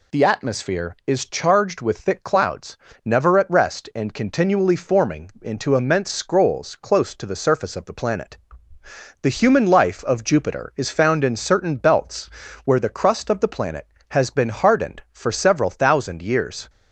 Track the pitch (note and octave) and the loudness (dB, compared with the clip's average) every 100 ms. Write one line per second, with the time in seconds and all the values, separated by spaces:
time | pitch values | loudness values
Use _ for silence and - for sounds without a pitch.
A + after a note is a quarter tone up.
0 | _ D3 D#3+ G#3+ C3 G#2 - F2+ E2+ - | _ 2 2 2 -4 -6 -4 -4 -6 -8
1 | - C3+ - - E3 G3 G3+ E3+ A#2 - | -4 -4 -4 -2 2 2 2 -4 -4 -2
2 | - F#3+ - F#3+ A2+ - - - - - | -4 -4 -2 0 0 -4 -14 -20 -20 -10
3 | A2 A#2 D#3+ F#3+ F#3+ F3 F#2+ - - - | 0 2 4 2 4 2 2 -4 -12 -8
4 | G#2+ - G#2 - F#3 G3 F#3+ F3+ - F#3+ | -8 -6 -6 -2 0 2 0 0 0 0
5 | B2+ D#2 E2+ - - A2 C#3+ C3+ B2 F3+ | 0 -4 -14 -14 -10 -6 0 0 2 -2
6 | G3+ - - F3 D3 C#2 - - - G3 | -2 -10 -2 2 2 0 -10 -20 0 0
7 | - - G2+ F#2 - D#3+ F#2 F2+ - E2+ | 0 -6 -10 -4 -2 -2 -4 -10 -12 -6
8 | A#2+ G#2 - - _ - _ - - - | -4 -4 -8 -18 _ -20 _ -20 -20 -20
9 | - _ C3+ - A#3+ C4+ G3+ F#3 F#2 - | -20 _ -4 2 4 4 6 4 4 -2
10 | - A#2+ A2 D3 G#2+ - - - C3 - | -4 -2 2 0 0 -8 -10 -8 -4 2
11 | D#3 D#3+ C3+ A2+ - F#3+ F#3 C#3 D#3 C3+ | 2 2 0 -2 0 0 0 0 2 2
12 | - - - - - - - B2+ G#2+ - | 0 -16 -16 -20 -20 -8 0 0 0 0
13 | F3+ A3+ - G3 A3 - G2 D2+ - _ | 0 0 -2 -2 -2 -2 -6 -8 -14 _
14 | _ C#3+ B2+ - A#2 A2 G3 A3+ D2+ - | _ 0 0 0 -2 2 2 2 -2 -10
15 | _ _ A#2+ - F#3+ E3+ F#2+ - C3 D3+ | _ _ -4 0 2 2 -2 2 2 2
16 | A#2 E2+ F2+ B2 C#2+ - - _ _ | -2 -10 -2 -2 -2 -10 -18 _ _